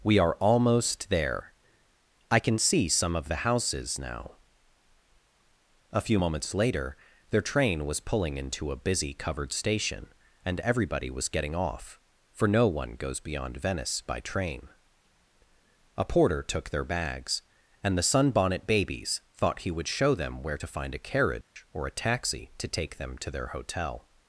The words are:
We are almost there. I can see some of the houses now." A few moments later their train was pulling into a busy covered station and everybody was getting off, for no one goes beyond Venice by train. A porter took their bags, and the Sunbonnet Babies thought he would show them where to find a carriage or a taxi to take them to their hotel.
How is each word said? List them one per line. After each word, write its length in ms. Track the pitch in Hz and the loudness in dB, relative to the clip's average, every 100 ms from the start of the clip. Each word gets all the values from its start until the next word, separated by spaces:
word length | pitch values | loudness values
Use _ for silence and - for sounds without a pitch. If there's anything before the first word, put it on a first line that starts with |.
We 140 | 107 104 | 8 8
are 180 | 85 | 6
almost 760 | - 101 120 120 120 - - - | 4 4 6 6 4 2 -4 0
there. 420 | 90 69 50 - _ _ _ _ _ _ _ _ | 2 2 -2 -8 _ _ _ _ _ _ _ _
I 80 | 113 | 2
can 180 | - 110 | 4 2
see 320 | - 180 85 | 4 4 4
some 260 | - 87 | 2 2
of 120 | 85 78 | 0 -2
the 200 | 80 117 | -2 0
houses 520 | 120 - 69 64 - | 0 0 -4 -4 -6
now." 380 | 65 60 - - _ _ _ _ _ _ _ _ _ _ _ _ _ _ _ | -6 -8 -12 -18 _ _ _ _ _ _ _ _ _ _ _ _ _ _ _
A 80 | 107 | -4
few 180 | - 104 | 2 2
moments 380 | 87 76 - | 4 0 -2
later 420 | 92 123 80 67 - - _ _ | 0 0 0 -6 -10 -20 _ _
their 100 | 110 | 0
train 420 | - 143 127 80 | 2 2 2 2
was 240 | 73 73 - | -2 -4 0
pulling 300 | 113 82 69 | 0 0 -2
into 320 | 67 - 73 | -6 -6 -6
a 60 | 69 | -2
busy 360 | 98 92 73 | 0 0 -2
covered 400 | 69 - 71 71 | -6 -6 -4 -4
station 600 | - 107 107 - 50 - _ _ _ 92 | -4 0 0 -2 -6 -12 _ _ _ -4
and 140 | 90 | -2
everybody 500 | 117 123 82 71 65 | 0 2 0 -2 -4
was 240 | 65 - | -6 -2
getting 220 | 78 73 82 | -2 -2 -2
off, 440 | 90 - - - _ _ _ | -2 -4 -14 -20 _ _ _
for 140 | - 107 | 0 4
no 220 | 110 117 | 6 4
one 260 | 73 62 | 2 -6
goes 260 | 60 67 64 | -6 -6 -6
beyond 380 | - 73 65 64 | -6 -6 -6 -4
Venice 440 | 92 87 73 - | -2 -2 -4 -6
by 180 | - 60 | -6 -8
train. 480 | - 98 90 62 - - _ _ _ _ _ _ _ _ _ _ _ - | -4 -4 -4 -6 -14 -20 _ _ _ _ _ _ _ _ _ _ _ -6
A 100 | - | 2
porter 380 | 175 135 73 | 4 4 2
took 260 | - 80 - | -2 -6 -4
their 160 | 73 65 | -4 -2
bags, 560 | 87 80 65 - - _ _ _ _ | -4 -4 -6 -6 -6 _ _ _ _
and 160 | 101 90 | 0 2
the 120 | - | 4
Sunbonnet 580 | 131 143 113 92 92 - | 4 4 4 2 0 2
Babies 540 | 107 92 64 - - _ | 2 2 -4 -6 -6 _
thought 280 | - 90 - | 0 0 0
he 100 | 98 | -4
would 160 | 82 80 | -4 -4
show 260 | - 139 | 0 2
them 300 | 110 65 64 | 2 -2 -6
where 140 | 73 | -6
to 120 | 71 - | -6 -6
find 260 | - 67 | -6 -6
a 120 | 69 | -8
carriage 600 | - 135 113 58 - - _ | -4 0 0 -2 -10 -20 _
or 140 | - 69 | -6 -6
a 40 | |
taxi 600 | - 113 120 - 62 - - | -2 -2 -2 -4 -6 -12 -10
to 100 | - | -6
take 300 | - 78 - | -4 -6 -6
them 200 | 64 64 | -10 -8
to 120 | - | -8
their 180 | 69 62 | -6 -6
hotel. 600 | 71 - 90 78 60 _ _ | -8 -8 -6 -4 -6 _ _